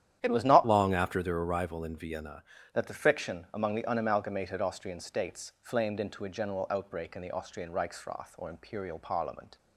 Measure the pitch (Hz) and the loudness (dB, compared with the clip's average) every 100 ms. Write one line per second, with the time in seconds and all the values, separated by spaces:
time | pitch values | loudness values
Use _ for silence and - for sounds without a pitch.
0 | _ _ 254 120 131 139 117 104 95 92 | _ _ 0 2 10 10 10 6 8 4
1 | 92 95 90 85 85 87 90 82 82 80 | 2 0 -2 -2 0 0 -2 -4 -8 -8
2 | 82 78 76 73 _ - - 117 113 95 | -6 -8 -8 -14 _ -20 -4 -4 -4 2
3 | 151 151 - 90 85 107 107 107 - 117 | 4 4 -4 -8 -8 -2 -2 0 -2 0
4 | 110 104 104 98 95 95 95 - 101 87 | 2 2 0 -4 -4 -2 -4 -4 -10 -10
5 | - 117 90 - - _ - 120 107 104 | -6 -4 -4 -8 -16 _ -4 -2 0 -2
6 | 101 - 101 92 101 95 95 101 95 87 | -4 -6 -8 -4 -4 -4 -2 -4 -4 -8
7 | 85 98 90 80 - - 85 90 87 - | -8 -10 -8 -8 -10 -12 -6 -4 -4 -6
8 | - - - - 85 85 - 110 92 80 | -10 -10 -12 -12 -12 -12 -10 -8 -8 -10
9 | - 90 73 - 64 - _ | -4 -2 -2 -8 -18 -20 _